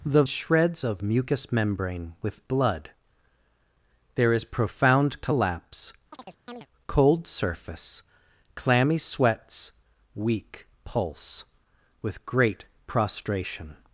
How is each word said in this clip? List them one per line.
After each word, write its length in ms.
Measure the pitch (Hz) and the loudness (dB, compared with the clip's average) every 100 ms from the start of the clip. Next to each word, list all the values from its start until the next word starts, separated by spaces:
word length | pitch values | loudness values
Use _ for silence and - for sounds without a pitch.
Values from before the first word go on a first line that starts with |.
The 180 | 151 147 135 | 4 4 4
shreds 560 | - - 160 175 170 | -2 2 4 4 0
of 160 | 123 101 | -4 -2
mucous 500 | 104 117 127 143 - | 0 0 0 -4 0
membrane 600 | 117 107 98 92 90 85 82 | 0 0 -2 -4 -6 -10 -6
with 260 | 107 - _ | -8 -8 _
blood. 420 | 131 127 82 - _ _ _ _ _ _ _ _ _ _ _ _ | 0 0 0 -10 _ _ _ _ _ _ _ _ _ _ _ _
There 160 | - 117 | 0 2
is 140 | 113 | 2
profound 800 | - - 107 - 135 131 143 - | -2 -4 -4 2 4 4 2 -2
collapse, 680 | - 139 95 87 _ - - - _ - - - - 240 - _ - | -2 0 0 -2 _ -12 -12 -16 _ -20 -20 -20 -18 -18 -18 _ -2
cold 400 | - 139 170 170 | 4 6 4 -2
surface, 760 | - 95 82 - 78 - - _ _ _ _ _ | -2 -4 -4 -12 -10 -10 -10 _ _ _ _ _
clammy 420 | - 131 123 135 160 | -6 2 4 4 0
sweats, 760 | - - 123 113 _ - - _ _ _ _ | -2 2 2 2 _ -10 -10 _ _ _ _
weak 520 | - 110 107 - - - _ | -4 -2 -2 -4 -20 -20 _
pulse, 600 | - 117 87 - - - - _ _ _ _ _ | -6 -4 -4 -6 -6 -8 -8 _ _ _ _ _
with 240 | 110 - | -8 -8
great 400 | - 127 117 98 - _ - | -2 2 2 0 -16 _ -4
prostration. 880 | 123 104 - - 101 87 - 78 - _ | 0 0 -2 -4 -4 -4 -10 -14 -16 _